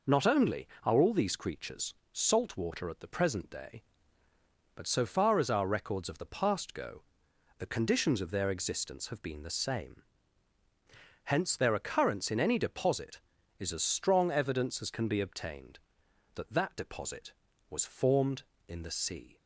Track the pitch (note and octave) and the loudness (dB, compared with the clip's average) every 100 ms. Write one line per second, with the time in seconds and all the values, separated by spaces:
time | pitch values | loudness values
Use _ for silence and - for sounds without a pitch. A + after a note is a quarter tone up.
0 | - C#3 G#3 D4 F#3+ D2 - - A2+ A#2 | 6 6 6 6 4 2 -8 -4 4 6
1 | F#3+ G#3 G2 - F#2+ D#2 - - - - | 6 4 0 0 -4 -6 -10 -8 -10 -10
2 | _ - - A3+ B3 - E2+ - F2 D#2+ | _ -2 2 2 0 -6 -6 -4 -8 -8
3 | - - E3+ G#2 - C2+ C2+ A2 _ _ | -12 0 0 0 -6 -10 -12 -14 _ _
4 | _ _ _ _ _ _ _ - - - | _ _ _ _ _ _ _ -12 -4 -2
5 | A#2+ - G#3+ G#3 B2+ G#2+ F#2+ G#2 - G2 | 0 2 4 4 2 2 2 0 -2 -4
6 | F2+ D#2+ - - G3+ G3 - - A#1+ - | -4 -12 -12 -2 0 0 -6 -10 -10 -12
7 | _ _ _ _ _ _ - - A2+ B3 | _ _ _ _ _ _ -6 0 2 2
8 | E3+ A2+ F2 G2 G2 F#2+ - F2+ - C#2 | 2 0 0 0 0 -2 -4 -4 -6 -10
9 | - - - D2+ D#2+ - - B2 C2+ - | -10 -8 -8 -10 -8 -6 -2 -4 -6 -16
10 | _ _ _ _ _ _ _ _ _ - | _ _ _ _ _ _ _ _ _ -20
11 | - _ - C#3+ F3+ - B2 G#2 - - | -20 _ 0 0 0 2 2 2 0 2
12 | B3 G#2 - A2 F3 A#3+ G#2+ - F#3 D3 | 2 2 -2 0 2 2 -2 0 0 0
13 | - - _ _ _ _ F2+ D#2+ - - | -6 -16 _ _ _ _ -6 -4 -2 0
14 | - F#3 F3 C#3+ C3 B2+ B2+ - G#2+ - | 4 4 4 0 0 0 0 -4 -8 -2
15 | A2+ G#2 G2 - E2+ C#2+ B1+ - _ _ | 0 0 -2 -4 -8 -8 -14 -20 _ _
16 | _ _ _ - - B2 F#3+ - F#2 - | _ _ _ -10 -4 -2 -2 -6 -10 -8
17 | C#2 C2 - _ _ _ _ D2+ - - | -10 -10 -16 _ _ _ _ -8 -8 0
18 | C3 C#3 C3+ C3 - _ - E2+ E2+ - | 4 4 2 -2 -10 _ -12 -10 -8 -6
19 | - E2 A#1+ _ | -6 -8 -12 _